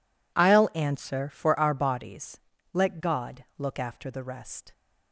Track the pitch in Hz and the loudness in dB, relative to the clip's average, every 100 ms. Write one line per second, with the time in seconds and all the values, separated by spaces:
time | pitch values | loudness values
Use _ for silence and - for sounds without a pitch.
0 | _ _ _ - 180 208 214 165 147 143 | _ _ _ 2 6 8 6 0 -2 -2
1 | - 135 139 - 156 147 151 135 139 123 | -4 -6 -6 -2 0 2 0 0 -2 -2
2 | 110 98 - - _ _ _ 175 190 165 | -8 -14 -14 -16 _ _ _ -2 -2 -2
3 | 175 139 123 120 - - 139 - 123 - | -4 -4 -6 -14 -20 -8 -6 -4 -8 -8
4 | 135 131 127 127 - - - _ _ _ | -10 -10 -10 -12 -12 -14 -16 _ _ _
5 | _ | _